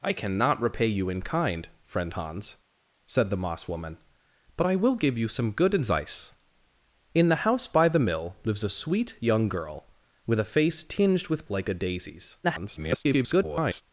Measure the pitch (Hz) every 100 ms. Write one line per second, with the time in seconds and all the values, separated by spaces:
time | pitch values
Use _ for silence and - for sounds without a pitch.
0 | - 190 104 95 127 120 113 - 113 101
1 | 92 92 - 165 147 85 - _ _ 98
2 | 87 87 80 82 - - _ _ _ _
3 | - - 101 95 90 82 - 85 80 80
4 | _ _ _ _ _ - 175 190 233 247
5 | 143 117 113 - 113 104 185 190 113 80
6 | 76 - - _ _ _ _ _ _ _
7 | _ 165 170 160 214 247 - 165 165 160
8 | 110 80 85 - 110 101 104 - 156 202
9 | 240 - 117 110 110 92 78 71 - _
10 | _ _ - 113 101 - 156 - - -
11 | 196 185 - 156 - 98 95 87 95 90
12 | - 82 - - 180 82 85 - 78 -
13 | 143 135 123 180 175 170 147 - _